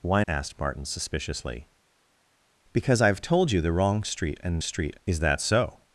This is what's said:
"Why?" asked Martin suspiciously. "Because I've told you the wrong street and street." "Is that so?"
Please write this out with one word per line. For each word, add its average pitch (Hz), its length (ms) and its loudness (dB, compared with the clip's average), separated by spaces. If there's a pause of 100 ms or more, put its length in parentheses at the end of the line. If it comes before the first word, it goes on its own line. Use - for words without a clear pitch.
"Why?" 98 260 2
asked 71 320 -4
Martin 69 260 -4
suspiciously. - 800 -8 (1040)
"Because 120 280 2
I've 101 200 4
told 170 320 2
you 90 80 4
the 82 100 2
wrong 98 320 2
street - 400 -4
and 85 160 -2
street." - 360 -6 (100)
"Is 85 140 0
that 73 220 2
so?" - 380 0 (140)